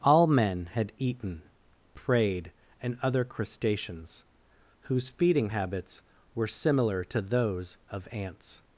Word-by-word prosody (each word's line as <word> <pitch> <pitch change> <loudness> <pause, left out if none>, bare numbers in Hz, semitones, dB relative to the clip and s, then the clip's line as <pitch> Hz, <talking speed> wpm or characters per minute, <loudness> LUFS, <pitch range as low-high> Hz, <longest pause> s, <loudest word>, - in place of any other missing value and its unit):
All 155 +4 +9
men 105 - +3
had 110 -4 -1
eaten 125 - -4 0.5
prayed 100 -8 +1 0.3
and 120 -1 -3
other 130 -1 +3
crustaceans, 105 -8 -3 0.6
whose 130 0 -1
feeding 170 - +3
habits 95 -3 -4 0.3
were 115 -1 -1
similar 115 - +2
to 115 +5 -2
those 95 -4 -1
of 100 -2 -8
ants. 95 -5 -7
110 Hz, 115 wpm, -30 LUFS, 95-125 Hz, 0.6 s, All